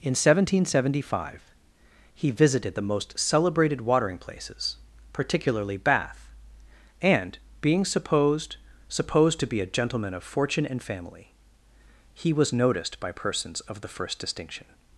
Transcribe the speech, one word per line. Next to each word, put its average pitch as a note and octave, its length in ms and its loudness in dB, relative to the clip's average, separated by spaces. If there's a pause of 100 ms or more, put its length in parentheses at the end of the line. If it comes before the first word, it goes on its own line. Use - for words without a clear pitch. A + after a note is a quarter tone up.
In C3 140 -2
seventeen F#3 500 4
seventy C#3 480 0
five D#2+ 280 -6 (720)
he D3 160 -2
visited B2+ 460 4
the G2+ 140 -4
most G#2 300 -4
celebrated D#3 640 0
watering A2 380 0
places, - 580 -10 (360)
particularly A2 640 -2
Bath; - 520 0 (760)
and, A#2 340 2 (240)
being E3+ 240 2
supposed D3+ 760 0 (280)
supposed - 540 2
to C3+ 60 0
be A2+ 120 -2
a F#2 160 -4
gentleman A#2 400 -2
of F2+ 80 -10
fortune C#3+ 440 -2
and B2+ 140 -6
family, F2 540 -12 (800)
he E3 180 0
was C#3+ 200 2
noticed A#2+ 480 0
by F2+ 100 -6
persons F2 520 -6
of G2+ 180 -12
the F2+ 80 -12
first - 320 -8
distinction. - 460 -10 (300)